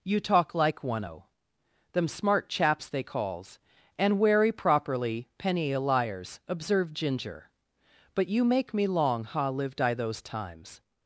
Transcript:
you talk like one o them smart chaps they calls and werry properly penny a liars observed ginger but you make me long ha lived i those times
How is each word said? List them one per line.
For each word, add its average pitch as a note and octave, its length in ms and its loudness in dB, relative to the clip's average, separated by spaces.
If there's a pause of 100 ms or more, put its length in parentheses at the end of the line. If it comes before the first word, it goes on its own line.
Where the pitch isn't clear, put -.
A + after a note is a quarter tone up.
you G3+ 160 0
talk F3+ 360 2
like D#3 280 2
one A2+ 220 -2
o E2 220 -12 (640)
them F3 160 0
smart - 400 0
chaps D3+ 400 0
they C3+ 160 -4
calls G2 580 -6 (380)
and G3+ 220 2
werry G#3+ 340 4
properly B2 760 0 (120)
penny E3+ 340 0
a C3+ 80 0
liars A#2+ 680 -2
observed F3 480 -2
ginger A#2+ 540 -4 (640)
but F#3+ 160 0
you A#3 160 2
make B3+ 300 0
me G3+ 120 2
long C#3 380 0
ha C#3 240 -2
lived C3+ 320 -4
i B2 140 2
those A2+ 260 -4
times F2+ 600 -12 (220)